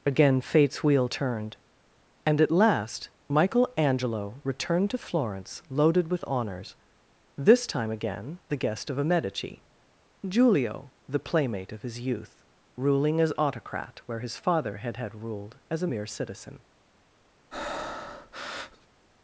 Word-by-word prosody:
Again 140 Hz, -2 st, +5 dB
Fate's 145 Hz, 0 st, +3 dB
wheel 140 Hz, -4 st, +5 dB
turned, 120 Hz, -4 st, -3 dB, 0.7 s
and 155 Hz, 0 st, +4 dB
at 155 Hz, +1 st, +5 dB
last 180 Hz, -, +3 dB, 0.2 s
Michael 190 Hz, +13 st, +4 dB
Angelo 125 Hz, -6 st, 0 dB
returned 170 Hz, +9 st, 0 dB
to 250 Hz, -, -1 dB
Florence, 110 Hz, -, -4 dB
loaded 160 Hz, +5 st, +3 dB
with 180 Hz, -1 st, -2 dB
honors, 105 Hz, -8 st, -4 dB, 0.6 s
this 240 Hz, -, +7 dB
time 110 Hz, -2 st, -2 dB
again 110 Hz, -, -6 dB
the 145 Hz, -, -1 dB
guest 110 Hz, -1 st, -3 dB
of 135 Hz, -, -4 dB
a 145 Hz, -, +1 dB
Medici, 165 Hz, -, -1 dB, 0.7 s
Giulio, 165 Hz, -, +3 dB, 0.2 s
the 145 Hz, +2 st, 0 dB
playmate 115 Hz, -, -1 dB
of 110 Hz, -, -12 dB
his 120 Hz, -1 st, -7 dB
youth, 120 Hz, -4 st, -6 dB, 0.3 s
ruling 140 Hz, +4 st, +2 dB
as 160 Hz, -2 st, +3 dB
autocrat 140 Hz, -7 st, -3 dB
where 115 Hz, -1 st, -6 dB
his 120 Hz, -2 st, -6 dB
father 155 Hz, -, 0 dB
had 120 Hz, +2 st, -6 dB
had 115 Hz, -3 st, -8 dB
ruled 110 Hz, -1 st, -9 dB
as 160 Hz, +2 st, -3 dB
a -, -, +1 dB
mere 110 Hz, -11 st, -3 dB
citizen. 105 Hz, -, -9 dB
135 Hz, 130 wpm, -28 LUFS, 115-160 Hz, 0.7 s, this